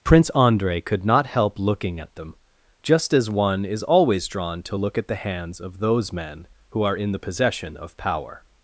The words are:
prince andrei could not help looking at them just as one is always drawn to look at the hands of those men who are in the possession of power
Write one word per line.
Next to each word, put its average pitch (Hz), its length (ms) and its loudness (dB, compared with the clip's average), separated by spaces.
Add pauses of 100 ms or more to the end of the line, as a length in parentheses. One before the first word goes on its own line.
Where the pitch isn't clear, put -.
prince 160 280 8
andrei 98 500 4
could 95 240 -4
not 127 220 4
help 107 300 0
looking 98 420 -2
at 76 180 -14
them 80 200 -14 (480)
just 160 300 2
as 123 160 2
one 101 360 0
is 107 180 -6
always 147 440 2
drawn 87 360 -6
to - 140 -8
look 98 220 -2
at 107 100 -4
the 107 80 -4
hands 87 440 -8
of 92 200 -12
those 110 340 0
men 80 340 -10 (220)
who 110 120 -2
are 98 140 0
in 104 160 -2
the 95 80 -4
possession 92 600 -4
of - 200 -14
power 78 480 -6 (180)